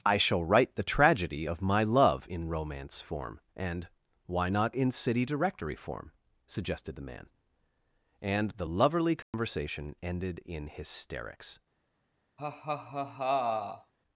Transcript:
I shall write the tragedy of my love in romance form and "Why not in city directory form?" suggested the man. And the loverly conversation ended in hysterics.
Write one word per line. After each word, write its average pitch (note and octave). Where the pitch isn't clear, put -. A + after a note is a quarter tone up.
I G#2
shall F#2
write G#2
the G2+
tragedy F2
of E2
my G2
love A2
in E2
romance D2+
form C2
and F2
"Why F2+
not G#2+
in C3
city B2
directory C#3+
form?" -
suggested E2+
the C#2+
man. A#1+
And G2+
the F2+
loverly D3+
conversation D2+
ended F2
in D2+
hysterics. -